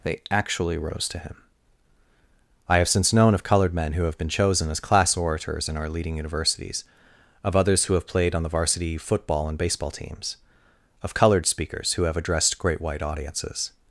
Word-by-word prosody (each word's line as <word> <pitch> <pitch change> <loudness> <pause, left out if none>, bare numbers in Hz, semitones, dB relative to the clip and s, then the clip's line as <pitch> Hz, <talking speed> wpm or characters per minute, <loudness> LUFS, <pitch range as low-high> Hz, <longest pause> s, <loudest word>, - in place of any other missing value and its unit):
They - - -4
actually 90 -4 0
rose - - -4
to - - -9
him. - - -14 1.3
I 90 - +5
have 85 0 +3
since 95 +1 +4
known 110 -1 +7
of 95 -1 -1
colored 100 -7 +3
men 80 -3 -3
who 90 +2 -1
have 80 -1 -3
been 80 -3 -5
chosen 90 -2 +2
as 80 +1 -3
class 95 -2 +4
orators 80 -3 -3
in 80 - -6
our 80 0 -5
leading 80 0 -6
universities, 80 0 -2 0.6
of - - -2
others 95 -1 +5
who 95 - +1
have 90 - -2
played 90 -1 0
on 85 - -1
the 80 - -5
varsity 80 0 0
football 75 0 -2
and 75 - -6
baseball 85 0 -2
teams, - - -9 0.7
of - - -7
colored 100 -7 +5
speakers - - 0
who 90 - -1
have 85 0 -1
addressed 85 - +2
great - - -1
white - - -5
audiences. 75 +1 -5
85 Hz, 190 wpm, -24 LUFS, 80-95 Hz, 1.3 s, known